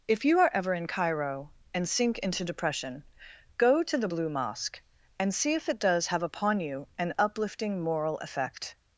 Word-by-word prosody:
If 220 +3 +2
you 325 +5 +6
are 355 -2 +8
ever 185 -1 +1
in 170 -2 -4
Cairo, 150 -6 -2 0.2
and 180 -1 -1
sink 235 +6 +2
into 185 -1 -2
depression, 145 -6 -3 0.5
go 260 +7 +6
to 315 -2 -1
the 220 -6 0
"Blue 165 -4 -2
Mosque" 135 -3 -4 0.4
and 195 0 +1
see 300 +7 +2
if 320 0 -4
it 295 - 0
does 175 -5 +3
have 175 -1 -1
upon 205 +4 0
you 140 -3 -6
an 175 -1 -2
uplifting 210 -1 0
moral 160 -1 -1
effect. - - -6
180 Hz, 180 wpm, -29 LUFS, 165-220 Hz, 0.5 s, are